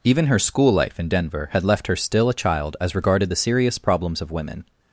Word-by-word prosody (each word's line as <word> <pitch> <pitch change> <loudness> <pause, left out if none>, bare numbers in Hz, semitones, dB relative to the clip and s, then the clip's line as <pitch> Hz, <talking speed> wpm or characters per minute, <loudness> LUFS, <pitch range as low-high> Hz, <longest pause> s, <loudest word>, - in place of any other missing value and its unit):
Even 130 +7 +3
her 135 -7 +3
school 130 +6 +3
life - - 0
in 85 -1 -4
Denver 80 -4 -3
had 95 - 0
left 105 +1 +1
her 90 - -1
still 110 +5 +1
a 125 - +1
child 75 -10 -2
as 90 +1 -3
regarded 95 0 +1
the 90 - -4
serious 120 +5 +1
problems 85 -2 -1
of - - -9
women. 80 -2 -8
95 Hz, 230 wpm, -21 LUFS, 85-120 Hz, -, Even